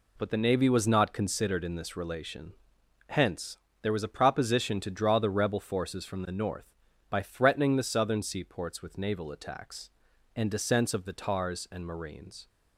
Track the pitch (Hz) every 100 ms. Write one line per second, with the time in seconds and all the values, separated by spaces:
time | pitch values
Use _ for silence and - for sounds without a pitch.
0 | _ - 104 107 117 127 131 123 107 110
1 | 107 - 101 - 107 92 85 85 80 92
2 | 85 82 78 - 78 - _ _ _ _
3 | _ - 127 110 - - _ _ 110 107
4 | 104 - 127 139 117 120 - 101 107 92
5 | 107 110 104 98 104 98 - 95 82 95
6 | - 95 90 92 107 - - _ _ _
7 | _ 101 - - 131 139 143 135 123 117
8 | 107 107 - 95 85 - 85 - 85 -
9 | 98 98 78 73 - 71 - - - _
10 | _ _ _ - 110 104 - 120 120 104
11 | 92 - - 95 90 90 - 92 85 85
12 | 78 - - - - _ _